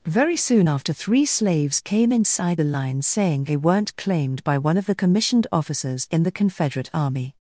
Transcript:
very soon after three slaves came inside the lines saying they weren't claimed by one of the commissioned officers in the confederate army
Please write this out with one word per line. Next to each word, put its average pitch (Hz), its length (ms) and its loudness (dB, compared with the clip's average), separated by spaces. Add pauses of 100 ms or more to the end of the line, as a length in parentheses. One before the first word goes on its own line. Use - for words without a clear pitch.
very 254 300 0
soon 214 320 4
after 151 280 0
three 247 320 0
slaves 160 560 0
came 233 320 0
inside 180 460 0
the 156 100 0
lines 139 420 -2
saying 156 380 0
they 147 100 -2
weren't 175 400 0
claimed 143 480 -2
by 143 160 0
one 151 180 2
of 196 100 -2
the 202 80 0
commissioned 214 580 2
officers 143 580 -4
in 165 140 2
the 185 80 -2
confederate 156 600 -2
army 135 440 -4 (160)